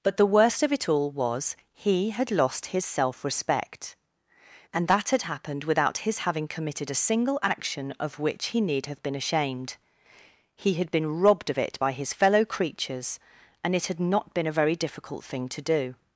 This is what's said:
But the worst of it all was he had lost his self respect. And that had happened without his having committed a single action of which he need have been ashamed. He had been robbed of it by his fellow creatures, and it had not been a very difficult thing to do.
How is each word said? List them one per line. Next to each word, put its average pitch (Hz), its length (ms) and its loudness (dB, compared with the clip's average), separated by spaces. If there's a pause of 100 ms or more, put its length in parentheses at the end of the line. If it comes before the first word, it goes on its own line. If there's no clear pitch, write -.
But 196 140 2
the 202 140 6
worst 214 320 6
of 285 100 2
it - 160 -2
all 147 220 2
was 131 440 -2 (180)
he 196 360 2
had 233 220 -2
lost 151 360 2
his 185 180 -2
self - 420 -2
respect. - 680 -2 (800)
And 175 140 0
that 196 220 2
had 262 140 2
happened 147 420 -6
without 151 340 2
his 214 200 -4
having 156 280 -2
committed 151 420 -6
a - 160 -2
single 240 380 0
action - 500 -4
of - 260 -6
which - 280 -2
he 233 140 0
need 147 240 0
have 143 180 -10
been 139 120 -4
ashamed. 135 640 -2 (760)
He 196 200 0
had 165 160 -2
been 156 280 0
robbed 202 300 4
of 139 80 -2
it - 220 -4
by 135 140 0
his 131 200 -6
fellow 208 320 4
creatures, - 760 -6 (440)
and 180 120 0
it 175 120 -2
had 170 140 -4
not 185 320 0
been 170 140 0
a 156 120 0
very 156 160 4
difficult - 480 -8
thing 127 260 -6
to - 120 -10
do. 135 360 0 (200)